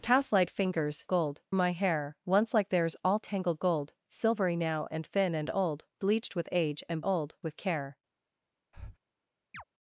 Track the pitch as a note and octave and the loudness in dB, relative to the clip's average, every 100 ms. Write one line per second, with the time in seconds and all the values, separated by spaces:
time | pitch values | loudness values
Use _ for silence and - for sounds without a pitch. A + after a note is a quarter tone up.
0 | - B3+ - G3 F3+ - F#3+ F3 D3+ D3 | 4 2 4 2 2 2 0 0 -2 -4
1 | - F3+ D3+ C#3+ _ F#3+ F3+ E3+ F#3+ D#3 | -2 0 0 -4 _ 2 2 2 0 0
2 | D3 - - F#3+ A3+ A3 G3 F3+ E3 - | -2 -8 2 2 4 2 2 2 2 0
3 | F#3 G#3+ - G3 F3+ D#3+ F#3 D#3+ C#3+ _ | 0 0 -2 -2 -2 0 0 0 -2 _
4 | _ - A3 A3+ F#3 E3+ E3 D#3 - D#3+ | _ -2 0 2 0 0 -2 -2 -4 -6
5 | D#3 G3 F#3+ D#3+ D3+ G3 F3+ D3 _ _ | -2 0 0 0 -2 0 0 -2 _ _
6 | F#3+ A3 - F3+ - F3+ D#3 D3+ - D#3+ | 0 0 0 -6 -2 0 0 -2 -6 -4
7 | F3+ F#3 D3+ - D#3+ - F#3+ D#3+ C#3 - | 0 0 -2 -6 -10 -6 -4 -2 -4 -12
8 | _ _ _ _ _ _ _ - - - | _ _ _ _ _ _ _ -16 -16 -16
9 | _ _ _ _ _ - - _ | _ _ _ _ _ -20 -20 _